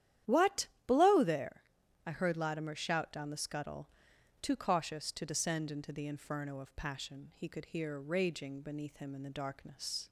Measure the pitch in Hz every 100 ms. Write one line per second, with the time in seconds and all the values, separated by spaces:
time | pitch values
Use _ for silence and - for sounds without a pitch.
0 | _ _ - 285 392 - - _ - 262
1 | 370 392 185 147 123 - _ _ _ _
2 | - 147 180 165 156 156 156 151 - 165
3 | - 151 147 147 - 151 147 147 151 _
4 | _ _ _ _ - 269 - 175 - 156
5 | - - 156 151 - 160 151 147 147 151
6 | 147 147 - 147 143 139 135 - 147 135
7 | - 139 143 _ 170 156 - 170 156 143
8 | 143 180 185 147 139 139 147 147 147 -
9 | 139 139 139 139 139 - - 143 - -
10 | -